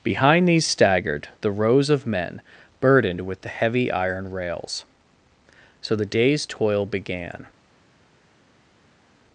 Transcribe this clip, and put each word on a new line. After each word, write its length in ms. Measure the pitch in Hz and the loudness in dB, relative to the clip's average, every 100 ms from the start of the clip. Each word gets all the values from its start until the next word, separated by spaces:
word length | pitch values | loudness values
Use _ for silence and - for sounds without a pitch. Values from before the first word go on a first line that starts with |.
Behind 460 | 107 98 135 170 180 | -4 2 4 4 4
these 160 | 165 | 2
staggered 600 | 156 - 104 92 82 73 - - | 0 2 4 4 0 -6 -8 -6
the 100 | 110 | -4
rows 400 | 101 110 131 143 | 0 4 4 4
of 160 | 143 120 | 0 0
men 340 | 95 85 - _ - - _ | -4 -4 -10 _ -20 -20 _
burdened 420 | 131 135 107 87 | 4 4 4 -2
with 220 | 95 95 | -6 -8
the 80 | - | -10
heavy 420 | - 117 123 123 | -2 0 0 -2
iron 380 | 90 92 92 95 | -2 -2 -4 -6
rails. 560 | 92 87 82 - - - _ _ _ _ _ _ - - _ | -6 -6 -6 -8 -12 -14 _ _ _ _ _ _ -20 -20 _
So 120 | - | -4
the 120 | 104 101 | -4 -2
day's 400 | 113 127 147 - | 2 2 2 -4
toil 400 | - 110 104 101 | -2 0 0 -2
began. 600 | 98 90 90 85 87 - _ _ _ _ _ _ _ _ _ _ _ _ _ _ _ _ _ _ | -6 -6 -8 -10 -14 -18 _ _ _ _ _ _ _ _ _ _ _ _ _ _ _ _ _ _